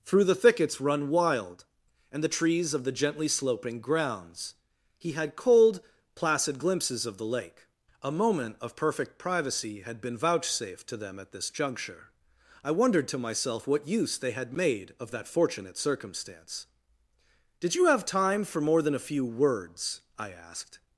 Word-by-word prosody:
Through 195 +2 +6
the 190 -1 +5
thickets 165 - +5
run 145 0 0
wild, 145 - +1 0.5
and 145 +3 -5
the 160 - +2
trees 165 -1 +1
of 150 -4 -2
the 135 - -1
gently 145 +4 -1
sloping 125 -4 -1
grounds, 115 - -3 0.4
he 165 -2 -6
had 155 -2 -4
cold, 225 -6 +7 0.3
placid 155 -4 +1
glimpses 140 - 0
of 110 -5 -8
the 110 - -8
lake. 120 +2 -6 0.3
A 135 - -4
moment 165 - 0
of 120 - -10
perfect 155 -1 -2
privacy 130 - -2
had 115 0 -11
been 120 0 -6
vouchsafed 165 +3 0
to 120 - -8
them 100 -3 -11
at 95 - -17
this - - -4
juncture. - - -6 0.5
I 145 - -3
wondered 165 - +4
to 140 - -3
myself 115 0 -3
what 145 +1 0
use 220 +6 0
they 130 -2 -3
had 130 +2 -7
made 105 - 0
of 120 -2 -11
that 120 -4 -8
fortunate 105 - -1
circumstance. - - -5 0.9
"Did 175 - 0
you 360 0 +5
have 290 -4 +5
time 195 +2 +2
for 180 -4 -4
more 160 +2 +4
than 150 -2 0
a 130 - -3
few 140 -3 -3
words?" 115 - -1 0.2
I 110 -2 -8
asked. 85 -1 -13
145 Hz, 170 wpm, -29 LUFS, 115-170 Hz, 0.9 s, cold